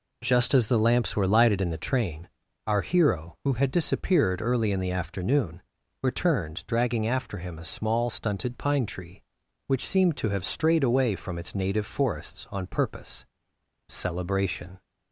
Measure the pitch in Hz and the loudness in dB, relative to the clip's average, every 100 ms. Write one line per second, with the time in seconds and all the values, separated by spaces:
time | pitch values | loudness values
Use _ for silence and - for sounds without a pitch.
0 | _ _ - 123 - 135 110 117 113 120 | _ _ 0 2 4 4 4 2 4 2
1 | 117 - 95 110 120 95 90 82 - 127 | 0 0 4 4 4 2 0 -2 0 0
2 | 98 78 85 _ _ _ - 104 - 180 | 0 -6 -12 _ _ _ -2 -2 2 4
3 | 151 82 82 - 139 127 131 175 - 135 | 4 2 -6 -8 -4 0 0 0 0 -2
4 | - 180 98 90 110 123 110 95 92 90 | 2 2 2 0 -2 0 2 0 0 -2
5 | - - 92 143 92 82 _ _ _ _ | -4 -4 0 0 0 -8 _ _ _ _
6 | 131 - 180 131 80 82 - 117 123 117 | -4 0 0 0 -2 -10 -4 -2 0 0
7 | 110 127 - 95 90 80 80 - 110 117 | 0 -2 -4 -6 -6 -6 -6 -4 -2 0
8 | 120 - 107 101 123 - 143 147 117 - | -2 -2 -4 -2 -4 -4 -2 0 -2 -6
9 | 85 92 _ _ _ _ - 131 - 190 | -10 -14 _ _ _ _ -2 0 2 4
10 | 180 151 110 98 - - 160 165 131 127 | 2 2 0 0 -2 0 2 4 4 2
11 | 127 92 - 85 87 101 95 101 101 - | 2 0 -4 -4 -4 -2 0 0 -2 -2
12 | 131 78 - - - 98 90 - 135 - | 0 0 -8 -12 -6 -6 -2 0 0 -2
13 | - - - _ _ _ _ _ - - | -8 -8 -10 _ _ _ _ _ -4 -2
14 | 90 87 90 95 98 - 87 90 _ _ | 0 -2 0 0 0 -4 -10 -14 _ _
15 | _ | _